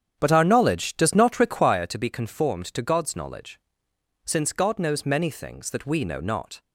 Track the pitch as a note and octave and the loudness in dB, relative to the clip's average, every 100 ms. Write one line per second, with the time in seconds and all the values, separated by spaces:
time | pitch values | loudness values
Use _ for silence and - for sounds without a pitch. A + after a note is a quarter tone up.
0 | _ _ D3 D#3+ E3 A#3+ E3 F2 - - | _ _ 2 4 6 6 4 0 -4 2
1 | D#3+ F#3+ A#3+ - A#3+ - C#3+ F#2+ F2 G#2+ | 4 6 4 4 0 4 2 2 -2 -4
2 | A#2 - A2+ - D3+ F2+ F2+ - A#2+ E3 | -6 -4 -8 -2 -2 -2 -6 -8 -2 -2
3 | D#3 F2 C#2 A1 - - _ _ _ _ | -2 -8 -10 -12 -16 -20 _ _ _ _
4 | _ _ - E3 D3+ - F#3+ A3 E3 D3 | _ _ -4 -4 -2 -2 -2 0 -2 -2
5 | C#3 C#3 E3+ - B1 - - - C3+ D#3+ | -2 -2 -2 -6 -14 -12 -8 -8 -4 -4
6 | F#2+ C2+ E2+ G#2 - - _ | -2 -4 -4 -6 -8 -20 _